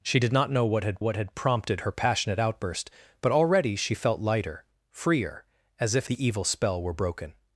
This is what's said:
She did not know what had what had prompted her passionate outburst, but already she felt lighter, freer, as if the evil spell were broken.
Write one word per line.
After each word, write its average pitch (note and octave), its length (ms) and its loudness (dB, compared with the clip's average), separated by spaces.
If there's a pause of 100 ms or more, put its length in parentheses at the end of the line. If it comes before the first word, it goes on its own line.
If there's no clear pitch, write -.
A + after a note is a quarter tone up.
She - 160 2
did A#2 140 2
not C3 180 2
know B2+ 140 2
what G#2+ 180 2
had G#2 200 -2
what G#2+ 180 -2
had G#2 200 -6
prompted A2+ 460 0
her - 120 -4
passionate G#2+ 460 0
outburst, A2 520 -2 (300)
but B2 120 2
already D#3 440 4
she - 180 -2
felt A2 260 0
lighter, G#2 440 -2 (260)
freer, C#3 540 -2 (340)
as A2 160 0
if B2+ 140 0
the C3 180 -2
evil G#2+ 200 0
spell F#2 380 0
were F2 100 -4
broken. E2+ 420 -4 (220)